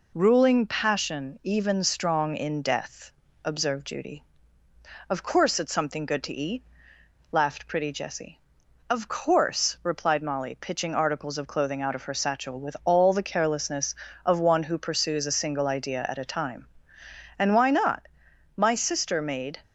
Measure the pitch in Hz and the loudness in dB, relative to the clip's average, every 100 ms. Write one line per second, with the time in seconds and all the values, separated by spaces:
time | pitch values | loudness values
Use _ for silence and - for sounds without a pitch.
0 | _ 165 196 247 262 247 214 - 220 202 | _ 2 6 8 8 6 2 0 0 0
1 | - 151 135 139 180 214 202 196 175 - | -2 -4 -8 -8 -2 0 2 0 0 -2
2 | 175 160 156 151 151 151 135 120 - - | 0 2 0 -2 -4 -2 0 -2 -4 -18
3 | - _ _ _ 160 151 151 139 139 139 | -20 _ _ _ -8 -4 -4 -4 -8 -10
4 | - 147 _ _ _ _ _ _ - - | -10 -16 _ _ _ _ _ _ -20 -20
5 | - 185 - 359 294 - 156 - 151 156 | -6 -4 2 4 4 2 -2 -2 -2 -4
6 | 151 143 - 139 151 254 _ - - - | -4 -4 -4 -6 -6 -6 _ -20 -20 -20
7 | _ _ _ 160 147 - - 170 147 143 | _ _ _ 2 2 -2 -6 -4 -4 -6
8 | 147 - - - _ _ _ _ _ 240 | -10 -10 -16 -20 _ _ _ _ _ -4
9 | 214 - - 349 156 - - - 175 156 | -4 -6 2 4 4 0 -4 -2 -4 -2
10 | 170 151 151 135 127 131 - 175 170 147 | 0 0 0 -4 -6 -8 -8 -6 -4 0
11 | 156 147 147 143 139 156 139 139 135 131 | 0 -2 -6 -8 -4 -2 0 -2 -4 -4
12 | - 139 147 139 - 127 143 - - 175 | -6 -4 -4 -4 -8 -8 -10 -4 2 6
13 | 185 190 196 185 160 151 - 143 - - | 6 4 -2 0 2 0 -2 -4 -4 -8
14 | - - - 170 170 165 156 165 - 156 | -16 -4 0 4 4 4 2 -4 -4 -2
15 | - 151 143 - 156 143 139 135 135 127 | -2 -2 -2 -2 -2 -2 -2 -2 -4 -4
16 | - 135 131 165 139 117 - - _ - | -4 -6 -6 -6 -6 -8 -18 -20 _ -20
17 | - - - - 202 214 254 294 440 - | -20 -20 -20 0 4 6 6 4 2 -2
18 | - _ _ _ _ - 208 233 - 339 | -10 _ _ _ _ 0 2 2 -2 -2
19 | - 165 151 131 131 151 _ | -2 -2 -2 -6 -8 -12 _